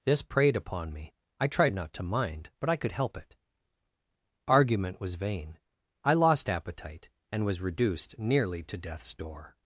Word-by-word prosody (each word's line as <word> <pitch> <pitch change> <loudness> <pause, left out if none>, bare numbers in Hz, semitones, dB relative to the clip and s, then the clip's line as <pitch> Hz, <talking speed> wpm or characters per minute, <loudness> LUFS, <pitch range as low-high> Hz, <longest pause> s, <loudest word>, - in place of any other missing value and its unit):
This 140 +1 +4
preyed 140 +1 +4
upon 80 -4 -5
me; 75 +1 -13 0.3
I - - +3
tried - - +4
not 85 -4 -7
to - - -7
mind, 80 -2 -3
but - - -2
I 165 - +4
could 155 - -3
help - - -3
it. - - -15 1.1
Argument 115 -9 +4
was 90 -2 -5
vain. 85 -4 -6 0.5
I 145 - +5
lost 160 -2 +5
appetite, 80 +1 -7 0.2
and 110 0 -1
was 95 -3 -2
reduced 95 0 -2
nearly 110 -7 +1
to 80 - -8
death's 85 -5 -8
door. 80 -2 -13
95 Hz, 170 wpm, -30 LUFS, 80-125 Hz, 1.1 s, I